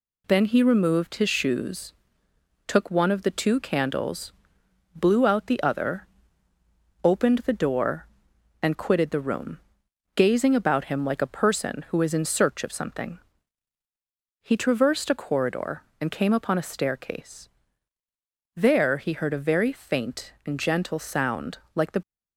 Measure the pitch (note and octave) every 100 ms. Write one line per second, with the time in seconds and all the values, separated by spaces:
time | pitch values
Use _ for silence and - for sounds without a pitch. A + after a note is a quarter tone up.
0 | _ _ - F#3+ G#3+ A#3+ B3 A3+ E3+ E3
1 | E3+ - G#3 - C#3 A#2+ - - - _
2 | _ _ _ _ _ _ - G3+ - E3+
3 | F3+ G3 G3 - G#3 C4 - D3 C3+ C2+
4 | - F3 - _ _ _ _ _ _ D#3+
5 | F3+ G#3+ B3 G#3 - A#3+ D3 - E2+ F#3+
6 | - _ _ _ _ _ _ _ _ _
7 | E3+ F#3+ A#3+ B3 - G#3+ C#3+ B2+ A#2+ D#3+
8 | - _ _ _ _ _ D#3+ D#3 - F3+
9 | D#3 D3+ C3+ F2 - E3 _ _ _ _
10 | _ - F#3+ A#3+ C4+ B3+ D#3+ C#3 - C#3
11 | C#3 C#3+ C3+ - G#3+ G#3 - - - E3+
12 | E3 D#3+ D#3 - F3+ - - - - -
13 | - F3+ _ _ _ _ _ _ _ _
14 | _ _ _ _ - A3+ B3+ A3+ C#4 D#4
15 | - C4+ - C#3 B2+ - - D#3 _ _
16 | D#3 - G3 A3 - F#3 - - C3+ C3
17 | - - - - - _ _ _ _ _
18 | _ _ _ _ _ - A3 C#4+ C3+ C#3
19 | - D#3 D3+ C#3+ C#3+ D#3+ A#3 - - C#3
20 | A#2 - - _ - C#3+ - E3 F3+ D#3+
21 | - D3+ C3 F2+ D2+ - _ - D#3 F#3+
22 | - _ _